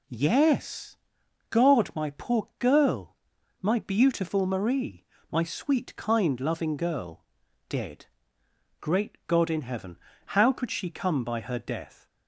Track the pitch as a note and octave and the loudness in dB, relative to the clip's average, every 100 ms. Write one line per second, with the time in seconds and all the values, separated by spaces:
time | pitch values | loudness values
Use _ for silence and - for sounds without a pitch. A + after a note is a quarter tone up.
0 | _ A2 C#3+ B3 D#4 C#4+ - - - - | _ -2 2 4 4 2 -2 -14 -16 -20
1 | _ _ _ _ _ A3+ C4+ C4 F#3 - | _ _ _ _ _ 4 6 6 2 -2
2 | D3+ - - A#3+ - _ A#3+ D4 C#4 A#2 | -6 -6 -2 -2 -2 _ 2 4 4 0
3 | F2+ _ _ _ _ _ F#3+ A#3 - G3 | -6 _ _ _ _ _ -2 -2 0 2
4 | C4 - F3 G3 F#3+ F#3+ G#3+ C4+ D3 F#2 | 2 2 -2 0 0 0 0 -2 -4 -10
5 | _ _ _ D#3+ E3+ - - C4+ - - | _ _ _ -2 -2 -4 -2 -2 -2 -10
6 | - A3+ F3+ A#2+ C#3 E3 D#3 D3 E3+ D3 | -2 2 2 0 -2 -2 -2 -2 -2 -4
7 | F2 E2 _ _ _ _ _ C3 F#2+ D2 | -8 -12 _ _ _ _ _ -6 -6 -10
8 | - _ _ _ _ _ _ _ D3 F#3 | -20 _ _ _ _ _ _ _ -2 -2
9 | G#3+ _ - E3+ E3 D#3+ B2 A#2+ F#2 E2+ | -2 _ -2 0 2 -2 -4 -8 -8 -14
10 | - _ - G3+ A#3 - B3 - F3 - | -20 _ -4 2 2 2 -6 -6 -8 -4
11 | F#3+ D3+ A#2+ A#2 G#2+ B2 - A2 D#2 - | -2 0 -2 -6 -4 -6 -4 -8 -8 -20
12 | _ _ | _ _